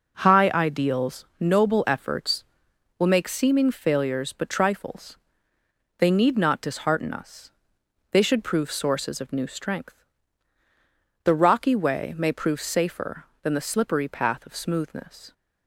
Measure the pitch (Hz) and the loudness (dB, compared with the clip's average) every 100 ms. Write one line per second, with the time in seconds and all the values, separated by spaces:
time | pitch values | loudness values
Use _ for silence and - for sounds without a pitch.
0 | _ - 190 190 196 170 160 147 139 127 | _ 2 6 6 4 2 -2 -2 -2 -2
1 | 127 - - _ 170 190 214 214 - 135 | -4 -8 -20 _ 0 2 2 0 0 -2
2 | - 73 - - _ _ _ _ _ _ | -4 -6 -4 -8 _ _ _ _ _ _
3 | 180 185 - - 262 277 269 - 165 143 | 2 2 0 -2 2 4 2 0 0 2
4 | 139 131 135 - - - 190 - - - | 0 -2 -6 -8 -6 0 0 0 -10 -14
5 | - - _ _ _ _ _ _ _ _ | -18 -20 _ _ _ _ _ _ _ _
6 | 180 185 254 240 160 - 151 - - 156 | 2 4 2 2 0 0 -4 -4 -2 -2
7 | - - - - - _ _ _ _ _ | -2 -10 -14 -20 -20 _ _ _ _ _
8 | _ 190 208 254 - 170 147 - 147 135 | _ 2 2 0 0 -2 -2 -4 -2 -2
9 | - - 131 135 127 - - 190 - _ | -4 -10 -8 -6 -6 -8 -6 -6 -8 _
10 | _ _ _ _ _ _ _ _ _ _ | _ _ _ _ _ _ _ _ _ _
11 | _ _ - 156 175 226 269 240 151 135 | _ _ 2 4 4 4 2 0 0 -2
12 | - 160 160 - 160 147 - 175 170 - | -6 -4 -4 -2 -2 -2 -2 -2 -2 -4
13 | - - - _ 156 147 - 220 220 151 | -10 -12 -20 _ -4 -4 -2 -2 0 -2
14 | 139 - 117 120 - - - 165 151 - | -2 -2 -2 -2 -10 -8 -4 -4 -4 -10
15 | - - - _ _ _ | -16 -20 -20 _ _ _